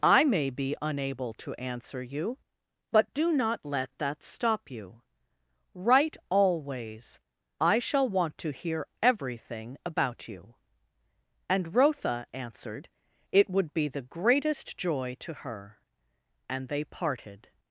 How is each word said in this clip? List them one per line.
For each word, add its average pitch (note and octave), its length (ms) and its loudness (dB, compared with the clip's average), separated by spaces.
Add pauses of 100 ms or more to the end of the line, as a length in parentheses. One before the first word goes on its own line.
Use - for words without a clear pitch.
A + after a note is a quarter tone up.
"I G3 200 8
may F3 260 4
be C3+ 320 -2
unable C3+ 520 -4
to - 220 -10
answer B2+ 460 -8
you, D3 380 -6 (520)
but G#3+ 220 4
do E4 180 0
not A#3+ 320 0
let C#3 360 -2
that D3 240 -2
stop - 480 -2
you. A2 320 -12 (720)
Write B3+ 440 2 (120)
always; C#3 920 0 (400)
I F3 200 4
shall C4+ 300 2
want F#3 300 0
to D#3 120 -2
hear D#3+ 360 -4 (160)
everything B2 840 -2
about D3+ 420 -2
you." G2 280 -12 (920)
And F3+ 280 0
Rotha A3 580 2
answered, B2 560 -10 (420)
it G3 180 6
would F#3 240 0
be D3+ 140 0
the C#3 140 -4
greatest A#3+ 760 -2
joy C3 420 -2
to - 140 -8
her; G#2+ 460 -10 (680)
and C3 180 -4
they D3 160 -2
parted. A#2+ 680 -6 (220)